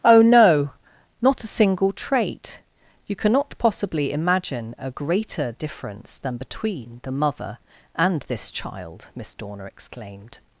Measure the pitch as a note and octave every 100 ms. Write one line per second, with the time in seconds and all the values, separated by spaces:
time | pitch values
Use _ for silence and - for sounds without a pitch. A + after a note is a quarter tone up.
0 | A#3 A3+ A3+ A#3+ G#3 D3+ C#3+ - _ _
1 | _ _ B3+ C4+ A3 - G3+ F#3 G3 -
2 | - C4+ F3+ - - - _ _ _ _
3 | - G3 G#3 B3+ - - A3+ - - D#3
4 | C#3+ D3 E3+ F#3 - B2+ A2+ A#2+ C3 -
5 | D3 F#3 A3 - B2+ A2+ D3+ - A#2+ G2+
6 | - - C3 A#2+ - - A3 F3 A#2 A#2+
7 | C3+ C3+ D3 - G2+ A2+ _ _ _ -
8 | F3+ E3 - A#2+ - - A#2+ G2 E2+ F2
9 | - - A2 - G#2 G2+ G2 - - -
10 | G2+ G2 G#2+ - _ _